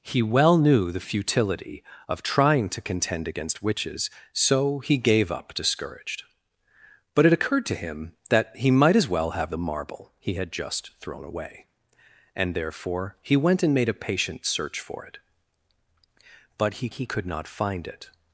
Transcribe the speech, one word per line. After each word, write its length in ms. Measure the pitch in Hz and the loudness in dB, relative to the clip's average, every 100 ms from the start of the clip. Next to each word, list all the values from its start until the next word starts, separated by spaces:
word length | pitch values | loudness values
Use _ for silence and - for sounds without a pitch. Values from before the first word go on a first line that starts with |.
He 200 | - 131 | -2 0
well 360 | 110 123 156 175 | 4 6 6 8
knew 340 | 147 131 90 | 6 6 4
the 80 | 90 | -4
futility 840 | - 104 - - 104 85 - - - - - | -4 -4 0 0 0 -2 -8 -14 -18 -20 -8
of 160 | - | -6
trying 460 | - - 143 147 98 | 0 2 4 4 0
to 120 | - | -6
contend 460 | - 92 - 85 80 | -4 -4 -2 -4 -6
against 360 | 82 78 - | -6 -6 -4
witches, 460 | 104 107 80 76 - - - | -2 -2 -6 -6 -8 -10 -10
so 460 | - - 135 143 143 | -2 2 2 2 -2
he 180 | - 139 | 0 2
gave 340 | 117 110 92 | 4 4 2
up 220 | 80 - | -4 -8
discouraged. 720 | - - - 69 - - - - _ _ _ _ _ - _ _ | -6 -4 -4 -8 -10 -12 -12 -12 _ _ _ _ _ -20 _ _
But 120 | - | 4
it 80 | 160 | 6
occurred 320 | 165 - 277 - | 4 2 -2 -2
to 80 | |
him 380 | 104 82 76 85 _ _ | -6 -6 -8 -12 _ _
that 220 | 113 - | 2 2
he 160 | - 131 | -2 2
might 240 | 131 151 | 6 6
as 120 | 214 131 | 4 2
well 240 | 85 82 | 0 -2
have 200 | 82 78 | -2 -4
the 80 | 82 | -2
marble 560 | 85 73 71 - - _ | -4 -4 -8 -14 -18 _
he 160 | - | -6
had 180 | 92 90 | -4 -6
just 380 | - 73 - - _ | -6 -6 -8 -10 _
thrown 240 | - 69 | -12 -10
away, 420 | 73 80 - - _ _ _ _ _ _ _ | -10 -10 -10 -16 _ _ _ _ _ _ _
and 200 | - 92 | -4 -2
therefore 600 | 85 80 - 90 90 95 _ | -2 -4 -6 -6 -4 -6 _
he 140 | - | 2
went 280 | 139 160 185 | 2 4 2
and 120 | 165 | 4
made 140 | 135 117 | 2 2
a 40 | |
patient 520 | - - 95 - 82 | -2 -4 -4 -4 -6
search 340 | - - 73 - | -6 -6 -6 -10
for 260 | - - | -10 -12
it. 120 | - - _ _ _ _ _ _ _ _ _ _ - - _ - | -12 -20 _ _ _ _ _ _ _ _ _ _ -20 -20 _ -2
But 180 | 104 | -2
he 140 | - 120 | -2 -8
he 140 | - | -6
could 220 | 127 - 90 | -6 -4 -4
not 200 | 80 - | -6 -8
find 400 | - 101 92 80 | -4 -2 -2 -8
it. 240 | - - _ _ | -14 -20 _ _